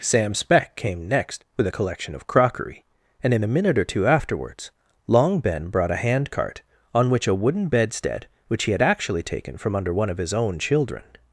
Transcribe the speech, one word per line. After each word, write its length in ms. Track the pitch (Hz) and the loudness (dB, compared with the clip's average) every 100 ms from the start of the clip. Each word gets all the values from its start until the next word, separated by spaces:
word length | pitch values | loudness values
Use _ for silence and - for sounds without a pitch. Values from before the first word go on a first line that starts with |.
Sam 300 | - 120 104 | 2 2 2
Speck 420 | 101 - 170 - | -4 2 2 2
came 320 | - 110 87 82 | -8 -6 -6 -2
next 380 | 131 - - _ - | -2 -2 -12 _ -2
with 100 | 98 | -2
a 40 | |
collection 460 | - 95 - - | 0 -4 -4 -10
of 100 | 69 | -10
crockery, 600 | - - 123 - - - _ _ _ _ | 0 2 2 0 -10 -12 _ _ _ _
and 120 | 123 | 0
in 100 | 117 | 0
a 60 | 107 | 2
minute 280 | 139 202 117 | 2 2 2
or 60 | |
two 240 | 87 104 101 | 0 0 2
afterwards 640 | 151 - 82 64 - - _ _ _ - | 2 0 -6 -8 -14 -20 _ _ _ 4
Long 340 | 117 151 196 | 4 4 2
Ben 260 | 110 80 85 | 0 -2 -2
brought 240 | 95 87 | 0 0
a 60 | 87 | 0
hand 340 | 120 131 143 | 0 0 -2
cart 300 | - 50 - _ _ _ | -4 -6 -8 _ _ _
on 140 | 120 123 | 2 4
which 180 | 123 - | 2 2
a 80 | |
wooden 320 | 95 113 190 185 | 2 2 0 0
bedstead 600 | 120 110 - 67 55 - _ _ | 2 0 -2 -6 -6 -10 _ _
which 160 | 113 | -2
he 80 | - | 0
had 100 | 95 | 2
actually 420 | 147 208 - 87 | 2 2 -2 -4
taken 340 | - 60 - 65 | -4 -8 -8 -6
from 180 | 113 | -4
under 180 | 98 90 | -2 -2
one 160 | 87 107 | 0 -2
of 80 | 90 | -2
his 160 | 85 | -2
own 240 | 101 113 85 | 0 -2 -2
children. 460 | - 147 139 58 - - _ | 0 0 0 -6 -14 -20 _